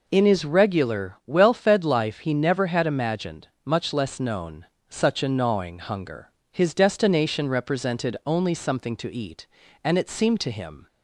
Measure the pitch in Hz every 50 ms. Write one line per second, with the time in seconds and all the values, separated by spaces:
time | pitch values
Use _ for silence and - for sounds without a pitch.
0 | _ _ - 196 202 202 196 170 - 147 151 185 208 214 180 160 139 117 110 101
1 | 98 95 - _ _ - 139 175 196 226 247 - - 220 208 202 165 156 131 120
2 | 110 110 - - - 160 147 147 151 165 185 190 196 170 175 175 165 156 147 135
3 | 120 113 110 107 - 85 78 76 - _ _ _ _ 131 156 170 - - - 147
4 | 139 135 - - 135 120 107 92 85 80 78 80 - _ _ _ _ _ - -
5 | - 147 - - 147 135 135 131 123 120 110 101 90 85 87 90 - - 110 98
6 | 92 82 78 60 - _ _ _ _ _ _ - 180 165 - - 190 196 - -
7 | - 202 180 156 156 156 - - 147 135 131 123 - - 143 123 - 127 120 120
8 | - 127 104 - _ 143 160 175 185 180 170 - - 156 135 123 - 120 117 -
9 | - 101 85 123 110 85 80 - - _ _ _ - - _ _ - 151 170 180
10 | - - - - 220 226 233 202 - 135 104 104 90 78 76 67 - _ _ _